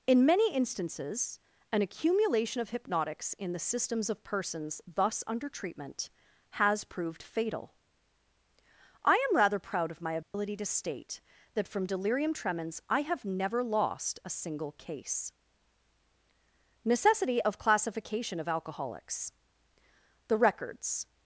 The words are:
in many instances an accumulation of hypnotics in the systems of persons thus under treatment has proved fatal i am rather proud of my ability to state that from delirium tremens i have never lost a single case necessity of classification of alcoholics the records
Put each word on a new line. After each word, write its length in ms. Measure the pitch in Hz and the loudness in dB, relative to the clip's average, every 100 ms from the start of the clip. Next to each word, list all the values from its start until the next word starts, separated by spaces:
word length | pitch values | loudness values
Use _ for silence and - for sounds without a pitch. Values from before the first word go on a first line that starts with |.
| - | 6
in 180 | 254 | 8
many 280 | 262 370 440 | 8 6 4
instances 840 | 269 247 - 175 - 139 214 - - _ _ _ | 2 0 -2 -6 -4 -6 -4 -6 -10 _ _ _
an 80 | 214 | 0
accumulation 760 | 196 - 320 381 427 233 226 247 | 0 2 4 4 4 4 2 -2
of 120 | 226 | -2
hypnotics 640 | 240 - 175 156 151 - | -4 0 0 0 -4 -8
in 200 | - 185 | -6 -4
the 60 | 175 | -4
systems 500 | - 240 - 233 208 | -2 -2 -2 -2 -2
of 140 | 202 | -4
persons 580 | - 202 - 160 151 - - | -4 -4 -4 -6 -8 -10 -6
thus 320 | 170 202 - | 2 2 0
under 220 | - 226 285 | -4 -6 -6
treatment 640 | - 180 - 139 - - _ _ _ _ | -8 -8 -8 -10 -8 -10 _ _ _ _
has 320 | - 208 208 | 2 2 2
proved 400 | - - 170 165 | -4 -4 -4 -6
fatal 520 | - - 226 170 - _ _ _ _ _ _ _ _ _ _ _ - _ | -6 -2 -2 -4 -8 _ _ _ _ _ _ _ _ _ _ _ -20 _
i 80 | 262 | 4
am 240 | 392 539 320 | 4 4 4
rather 200 | 202 196 | 4 2
proud 320 | - 190 165 | -2 -2 -2
of 120 | 165 | -4
my 120 | 165 | -4
ability 440 | 160 - 202 202 202 | -4 -4 -6 -6 -4
to 80 | |
state 560 | 208 - 175 135 - - _ - _ | -4 -4 -4 -8 -10 -16 _ -20 _
that 140 | - 190 | -4 -2
from 180 | 202 | -4
delirium 480 | 185 190 196 254 311 | -2 -2 0 2 0
tremens 480 | 302 202 170 165 - _ | 0 -2 -2 -4 -8 _
i 120 | 247 | 0
have 220 | 294 339 | 0 -4
never 400 | 202 185 190 233 | -2 -2 0 0
lost 560 | 247 214 143 - - - | 0 2 2 0 -8 -8
a 40 | 160 | -10
single 440 | - 170 151 147 | -8 -6 -6 -6
case 580 | - - 151 - - - _ _ _ _ _ _ _ _ _ _ _ _ _ _ _ | -8 -10 -10 -6 -8 -8 _ _ _ _ _ _ _ _ _ _ _ _ _ _ _
necessity 600 | 220 247 415 453 262 240 | 0 4 4 4 2 2
of 160 | - - | 0 0
classification 800 | 226 214 - 214 - 214 240 170 | 2 4 2 -6 -6 -6 -4 -4
of 80 | 156 | -2
alcoholics 840 | 165 - 151 135 92 - - - _ _ _ _ _ _ _ _ _ - | -4 -4 -8 -6 -8 -10 -8 -8 _ _ _ _ _ _ _ _ _ -2
the 100 | 220 | 4
records 680 | 220 - 127 - - - - _ | 4 2 -10 -6 -6 -6 -8 _